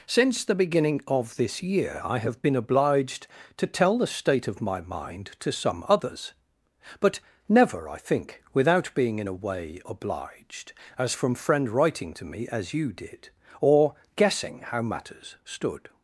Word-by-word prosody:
"Since 240 0 +4
the 220 - +2
beginning 165 -6 +2
of 125 -4 -1
this 120 -6 -2
year 185 0 -1
I 125 +2 -1
have 115 +2 -5
been 145 -2 +2
obliged 135 +2 +2 0.3
to - - -1
tell 185 +5 +3
the 220 -5 +2
state 130 -6 0
of - - -6
my 95 -1 -3
mind 90 +2 -10
to - - -3
some - - -2
others; - - +1 0.7
but 200 -1 +3 0.3
never, 245 +3 +5
I - - -10
think, - - -4
without 165 +6 +4
being 120 -6 +1
in 100 -2 -5
a 95 - -5
way 90 -2 -7
obliged, - - -9 0.3
as 125 -2 0
from 130 -4 0
friend 145 -2 +1
writing 140 +8 +1
to - - -13
me 120 +3 -9
as 105 -7 -5
you 150 -7 -2
did, - - -16 0.3
or 145 +1 +6 0.2
guessing 205 - +2
how 120 -2 -4
matters 115 -2 -8
stood. - - -7
135 Hz, 165 wpm, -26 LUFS, 115-170 Hz, 0.7 s, or